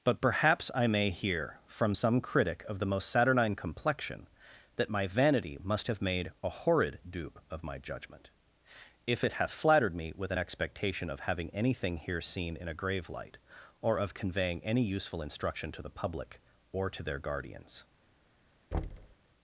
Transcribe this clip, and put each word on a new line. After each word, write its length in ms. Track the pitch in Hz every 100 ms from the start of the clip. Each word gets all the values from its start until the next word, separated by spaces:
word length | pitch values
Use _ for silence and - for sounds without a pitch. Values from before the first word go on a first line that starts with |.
But 180 | - 107
perhaps 500 | 127 101 151 170 -
I 140 | - 120
may 240 | 104 104
hear, 480 | 87 104 85 65 - -
from 280 | - 110
some 280 | 98 117 120
critic 420 | - 147 90 80 -
of 100 | 98
the 60 |
most 240 | 98 98 -
saturnine 480 | 123 120 127 110 98
complexion, 720 | 85 - 156 143 - 53 - - - - - -
that 120 | 110
my 180 | 104 98
vanity 500 | 101 147 135 85 71
must 260 | 92 107 -
have 140 | 107
made 300 | 95 90 87 -
a 80 | 92
horrid 500 | - - 165 80 - 90
dupe 320 | 92 78 - _
of 140 | 82
my 140 | 78 69
judgment, 500 | - 65 - 76 - _ _ _ - - - _
if 200 | - 120
it 80 | 120
hath 180 | - 90
flattered 440 | - 156 156 107
me 180 | 85 80
with 160 | 85 92
an 80 | 90
expectation 720 | 87 - 80 - 101 92 85
of 120 | 69
having 280 | - 90 82
anything 480 | 98 123 127 90 85
here 240 | - 85
seen 360 | - 98 85
in 120 | 80 85
a 80 |
grave 340 | 82 95 95 85
light, 280 | 60 53 - _ - - _
or 180 | 117 95
of 140 | 101
conveying 500 | - 95 90 90 85
any 180 | 107 120
useful 380 | 110 95 - 85
instruction 500 | 76 - 87 - 85
to 120 | -
the 80 | -
public, 500 | - 95 78 - - _ _ _
or 160 | 92 95
to 140 | -
their 160 | 76 69
guardians. 680 | 73 71 65 50 50 - - _ _ _ _ _ _ _ _ - - - - - _ _